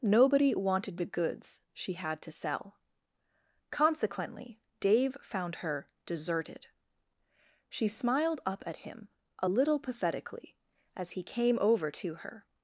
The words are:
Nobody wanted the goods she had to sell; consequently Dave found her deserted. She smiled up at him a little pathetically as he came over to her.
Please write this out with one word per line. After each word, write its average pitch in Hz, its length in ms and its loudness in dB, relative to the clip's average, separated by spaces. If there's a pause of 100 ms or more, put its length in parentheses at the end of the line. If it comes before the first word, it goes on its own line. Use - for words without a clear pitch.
Nobody 262 520 6
wanted 190 420 0
the 180 80 0
goods - 560 -4 (140)
she - 180 -6
had 165 300 -6
to - 80 -12
sell; - 480 -4 (880)
consequently - 880 -2 (200)
Dave 240 420 4
found 180 360 -6
her 147 280 -4 (220)
deserted. 165 580 -4 (1040)
She - 180 -2
smiled 285 560 0
up 190 220 -2
at 170 120 -6
him - 320 -14 (340)
a 185 60 2
little 277 340 4
pathetically - 760 -4 (400)
as 180 180 -6
he 180 100 -6
came 240 400 2
over 190 280 4
to 160 260 -4
her. - 300 -12 (180)